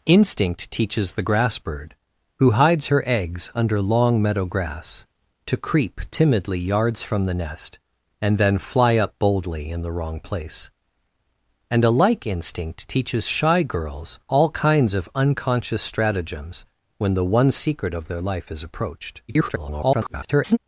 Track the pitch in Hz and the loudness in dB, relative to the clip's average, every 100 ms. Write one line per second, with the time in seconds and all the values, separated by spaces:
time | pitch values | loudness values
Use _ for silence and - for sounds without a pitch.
0 | - 185 202 - 92 85 - - 110 - | 6 6 6 4 0 -2 -8 -4 -2 0
1 | 95 - 104 107 120 - - 73 78 _ | -2 -2 0 2 2 -2 -6 -10 -12 _
2 | _ _ _ _ 131 113 151 165 - 143 | _ _ _ _ 4 6 4 2 2 0
3 | 123 120 85 87 - 117 113 104 98 113 | 2 -2 -2 -6 -4 -2 0 0 2 2
4 | 120 117 104 101 90 95 82 73 - - | 4 4 2 0 -2 -2 -4 -6 -8 -10
5 | - _ _ _ - - - 160 117 - | -14 _ _ _ -6 -4 0 0 0 -6
6 | - - 156 110 90 92 90 101 117 110 | -6 2 4 4 0 -4 0 0 0 -2
7 | - 104 95 90 80 78 - - _ _ | -4 -2 0 -2 -6 -8 -12 -12 _ _
8 | _ _ 104 104 101 98 - 127 120 113 | _ _ -2 2 2 0 -2 2 4 4
9 | 101 _ 104 98 87 78 78 85 85 85 | 0 _ 0 0 -2 -6 -6 -6 -4 -4
10 | 82 80 - 92 78 - - _ _ _ | -6 -8 -8 -8 -6 -10 -10 _ _ _
11 | _ _ _ _ _ _ _ 120 117 120 | _ _ _ _ _ _ _ 2 4 4
12 | 202 233 110 90 - - 80 - - 135 | 2 2 -4 -2 -2 -4 -8 -8 -4 -4
13 | 123 117 - - 156 175 143 87 78 73 | -2 -2 -2 0 2 2 0 -4 -6 -10
14 | 82 - - 139 156 - 151 156 117 98 | -12 -14 -2 2 2 2 2 4 4 0
15 | - 135 139 139 - 123 - 110 - - | -2 0 0 0 0 -2 -2 -2 -2 0
16 | 110 98 80 78 78 - - _ _ _ | 0 0 -4 -10 -12 -14 -18 _ _ _
17 | 101 92 90 110 135 - - 151 92 82 | 0 2 2 4 4 4 0 -2 -6 -6
18 | 80 85 95 92 - 80 82 - 104 - | -6 -6 -4 -4 -6 -12 -12 -8 -8 -8
19 | - - - 151 - - 76 76 131 127 | -14 -16 -4 -2 -2 -6 -6 -2 0 0
20 | - 71 - 143 - 226 | -2 -10 0 0 2 0